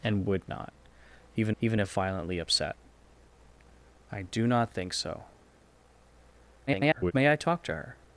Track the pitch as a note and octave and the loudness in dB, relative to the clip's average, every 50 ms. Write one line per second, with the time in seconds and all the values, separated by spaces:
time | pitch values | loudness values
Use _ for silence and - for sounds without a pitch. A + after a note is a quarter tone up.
0 | - A2+ G#2 G2 F#2+ G2+ G2 F#2 - - - - - - - - - - - - | 0 0 0 2 2 0 0 -2 -2 -6 -10 -10 -10 -14 -14 -20 -20 -20 -20 -20
1 | - - - - - - - - A2 A2 A2 - - A2+ A2+ G#2+ G2+ - - G2+ | -20 -20 -20 -20 -20 -6 -2 0 0 0 0 0 0 0 2 2 0 0 0 0
2 | F#2+ F#2+ F#2+ F#2+ D#2+ E2+ F#2 E2+ E2 - - - D2 D2+ - - - - - - | 0 0 -2 -4 -4 -4 -4 -4 -2 -2 0 0 0 -4 -6 -10 -16 -20 -20 -20
3 | - - - - - - - - - - - - - - - - - - - - | -20 -20 -20 -20 -20 -20 -20 -20 -20 -20 -20 -20 -20 -20 -20 -20 -20 -20 -20 -20
4 | - - - G2+ F#2+ F2+ - A#2 A2+ A#2+ B2 A#2+ A#2 - - - F2+ F#2 - - | -14 -12 -10 -10 -10 -4 -2 0 2 4 4 2 2 0 -2 -6 -6 -4 -4 -6
5 | - D#2 - - - - - - - - - - - - _ _ _ - - - | -6 -6 -8 -10 -12 -18 -20 -20 -20 -20 -20 -20 -20 -20 _ _ _ -20 -20 -20
6 | - - - - - - - - - - - - - C3+ C#3 F#2+ C3 D3 - - | -20 -20 -20 -20 -20 -20 -20 -20 -20 -20 -20 -10 -2 -2 0 4 4 2 2 2
7 | - F2 - C3 C3+ D3 D3+ D3+ - E3 E3+ E3+ - - D#2+ D#2+ - A#2+ - - | 0 2 4 4 4 4 4 4 2 0 0 0 -2 -6 -6 -6 -8 -12 -16 -18
8 | - - - | -20 -20 -20